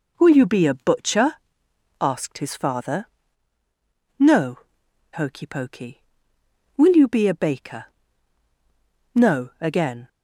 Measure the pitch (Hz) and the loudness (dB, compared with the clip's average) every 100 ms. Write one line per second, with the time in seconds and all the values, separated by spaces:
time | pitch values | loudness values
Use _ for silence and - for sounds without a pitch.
0 | _ _ 339 294 202 202 156 131 - - | _ _ 4 6 4 2 0 0 -2 -2
1 | - 202 269 - _ _ _ _ _ _ | -2 -2 -2 -4 _ _ _ _ _ _
2 | 147 127 - - 143 - 147 123 127 156 | -4 -4 -12 -12 -12 -6 -6 -6 -6 -8
3 | 226 _ _ _ _ _ _ _ _ _ | -10 _ _ _ _ _ _ _ _ _
4 | _ _ 285 269 131 131 _ _ _ _ | _ _ 2 4 -2 -12 _ _ _ _
5 | _ - 143 - - 147 127 - 120 - | _ -8 -8 -8 -14 -12 -12 -14 -18 -20
6 | _ _ _ _ _ _ _ - 330 339 | _ _ _ _ _ _ _ 2 4 4
7 | 269 233 208 175 165 135 - 117 - _ | 2 2 -2 -2 -4 -6 -10 -18 -20 _
8 | _ _ _ _ _ _ _ _ _ _ | _ _ _ _ _ _ _ _ _ _
9 | _ 240 240 139 123 _ 160 175 151 120 | _ 0 0 0 -8 _ -6 -4 -6 -8
10 | 127 _ | -20 _